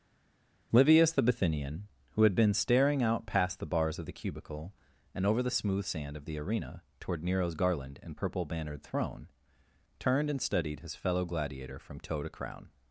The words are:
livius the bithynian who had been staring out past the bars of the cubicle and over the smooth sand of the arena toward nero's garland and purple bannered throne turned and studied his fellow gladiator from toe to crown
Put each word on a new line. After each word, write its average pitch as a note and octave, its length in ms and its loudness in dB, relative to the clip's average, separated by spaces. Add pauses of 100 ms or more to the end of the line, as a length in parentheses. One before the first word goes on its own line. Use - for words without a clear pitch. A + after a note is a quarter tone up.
(720)
livius D#3 380 8
the C3+ 100 2
bithynian E2+ 680 0 (240)
who A2 100 4
had G#2 100 6
been G#2 200 4
staring C3+ 500 2
out A2+ 220 0
past F#2 340 0
the E2+ 60 -4
bars D#2+ 340 0
of D#2 80 -6
the D#2 60 -8
cubicle D#2 600 -8 (440)
and F#2 100 0
over A2 160 2
the B2 80 0
smooth G2 340 0
sand D2 320 -6
of D2 100 -10
the D2+ 120 -4
arena D#2+ 460 -4 (160)
toward E2 240 -4
nero's F2+ 320 0
garland D2 480 0
and D#2+ 120 -8
purple F2+ 320 -4
bannered D#2 380 -6
throne D#2 460 -6 (720)
turned C#3 280 0
and C#3 120 -4
studied D2+ 400 -2
his D#2+ 160 -12
fellow F2+ 280 0
gladiator C#2 540 -4
from C#2+ 220 -12
toe D2+ 200 -4
to D#2 80 -4
crown G1+ 380 -10 (240)